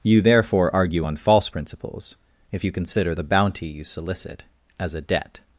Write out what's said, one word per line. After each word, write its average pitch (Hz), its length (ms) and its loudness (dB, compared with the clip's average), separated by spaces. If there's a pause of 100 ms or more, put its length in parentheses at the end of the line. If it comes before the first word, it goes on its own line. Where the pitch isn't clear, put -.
You 110 180 6
therefore 107 520 4
argue 85 320 0
on 78 140 -4
false 107 320 4
principles, - 680 -12 (340)
if 95 120 -6
you 92 80 -2
consider 87 440 -2
the 80 100 -6
bounty 95 440 0
you 76 160 -12
solicit - 600 -10 (360)
as 85 140 -4
a 80 80 -6
debt. - 380 -4 (200)